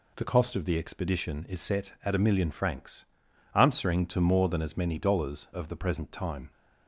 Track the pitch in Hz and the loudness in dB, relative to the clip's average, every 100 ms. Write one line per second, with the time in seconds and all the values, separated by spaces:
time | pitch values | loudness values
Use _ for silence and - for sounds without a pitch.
0 | _ - - 127 117 101 80 82 - - | _ -10 2 2 2 -2 0 -2 -2 -6
1 | 87 90 - 73 - 92 - 101 - - | -2 0 -2 -6 -6 -6 -2 -2 -4 -8
2 | 101 98 107 98 85 - 92 67 - - | -2 2 4 4 0 0 -4 -4 -10 -14
3 | - _ _ _ _ - 135 - 92 85 | -14 _ _ _ _ 4 4 4 2 2
4 | 87 95 87 92 92 82 78 - 87 80 | 2 2 4 4 2 0 -2 -2 -2 0
5 | 98 98 71 73 - 87 80 85 95 82 | 2 2 -2 -6 -8 -10 -8 -4 -2 -2
6 | 76 - 90 71 65 _ _ _ | -6 -6 -6 -6 -12 _ _ _